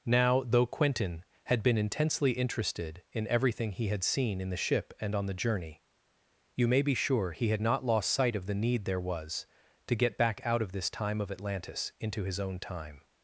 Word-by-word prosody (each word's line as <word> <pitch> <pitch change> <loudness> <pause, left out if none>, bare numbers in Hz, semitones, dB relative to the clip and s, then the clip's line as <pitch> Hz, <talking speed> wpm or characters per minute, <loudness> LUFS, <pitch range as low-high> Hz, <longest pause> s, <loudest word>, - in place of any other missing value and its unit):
Now, 125 +2 +5
though 120 0 +4
Quentin 120 - 0 0.2
had 125 -3 +2
been 120 0 +4
intensely 140 +6 +2
interested 105 -9 -2
in 110 -2 -3
everything 120 -2 +1
he 110 +3 -3
had 100 -2 -2
seen 110 -4 +1
in 95 - -4
the 90 - -3
ship - - 0
and 105 -1 -3
on 100 -1 0
the 100 - -3
journey, 90 -6 -3 0.7
you 120 -1 +3
may 125 +3 +5
be 140 -1 +2
sure 115 -8 +1
he 110 +8 -1
had 110 -1 +1
not 115 +4 +1
lost 110 -5 +2
sight 125 -4 +3
of 95 -3 -4
the 100 - -2
need 115 +1 0
there 95 -1 0
was 85 -3 -4 0.4
to 120 - +2
get 120 -2 +1
back 115 -3 +2
out 115 -1 +1
of 100 -4 -3
this 95 -3 -1
time 105 0 -3
of 100 -1 -3
Atlantis 100 -1 -4
into 110 -2 -3
his 95 0 -3
own 95 -2 -4
time. 80 -6 -9
105 Hz, 210 wpm, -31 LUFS, 95-120 Hz, 0.7 s, Now